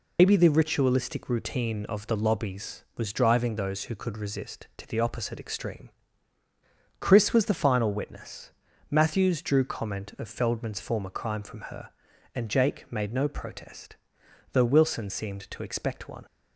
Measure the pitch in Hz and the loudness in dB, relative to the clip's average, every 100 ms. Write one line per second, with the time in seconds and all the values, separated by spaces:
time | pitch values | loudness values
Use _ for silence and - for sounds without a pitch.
0 | _ - 180 196 170 151 151 - 131 127 | _ 4 6 8 6 6 2 2 2 2
1 | - - - 120 - 131 117 107 107 107 | 0 -8 -2 -4 -2 -4 -2 -4 -4 -6
2 | - 104 110 110 104 95 - - _ - | -2 0 2 2 -2 -6 -12 -14 _ -6
3 | 107 - 117 120 120 107 98 98 - 110 | -6 2 4 4 2 -2 -2 -4 -6 -6
4 | - 104 101 101 101 - - - - 110 | -6 -6 -6 -6 -10 -14 -16 -18 -6 -2
5 | 120 117 - 107 - - 104 90 120 _ | 0 -2 -8 -10 -10 -8 -8 -10 -16 _
6 | _ _ _ _ _ _ _ _ _ _ | _ _ _ _ _ _ _ _ _ _
7 | - 202 - 233 208 190 143 127 110 101 | 6 6 8 2 2 0 2 2 0 -2
8 | - - - - - _ _ _ _ 151 | -6 -10 -16 -16 -18 _ _ _ _ 2
9 | 156 196 185 170 - 135 131 - 107 98 | 2 2 2 0 2 2 2 -4 -4 -4
10 | 98 - 120 - 117 117 113 104 - 113 | -8 -10 -12 -2 0 0 -4 -8 -4 -2
11 | 95 - 113 107 104 104 - - - _ | -2 -6 -4 -4 -6 -12 -10 -12 -12 _
12 | _ _ _ 131 113 135 135 - - 110 | _ _ _ -6 -2 2 2 -2 -8 -4
13 | 104 123 143 - 110 - - - - - | -2 0 -2 -4 -10 -12 -16 -18 -20 -20
14 | _ _ _ - _ 131 120 147 156 - | _ _ _ -20 _ 2 6 6 4 0
15 | 101 - 104 98 - - 107 - 135 - | -6 -6 -6 -8 -10 -10 -8 -4 -6 -6
16 | - - - _ _ | -14 -14 -16 _ _